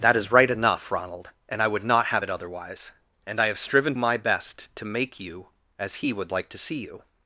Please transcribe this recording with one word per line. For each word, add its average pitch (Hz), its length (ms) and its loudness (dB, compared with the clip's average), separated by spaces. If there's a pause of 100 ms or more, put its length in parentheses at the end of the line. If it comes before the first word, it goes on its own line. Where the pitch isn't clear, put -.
"That 117 140 6
is 101 160 0
right 127 180 8
enough, 110 420 0
Ronald, 90 380 -6 (180)
and 110 140 -4
I 110 60 2
would 104 160 -2
not 117 240 4
have 104 180 0
it 98 80 -6
otherwise, 87 640 -10 (340)
and 107 140 -4
I 110 60 4
have 104 120 -2
striven 139 360 2
my 120 220 2
best 107 580 -2
to - 80 -10
make 117 340 -4
you 90 300 -12 (320)
as 98 160 -6
he 139 160 -2
would 95 180 -4
like 92 200 -2
to - 80 -10
see 151 240 -4
you. 78 220 -12 (220)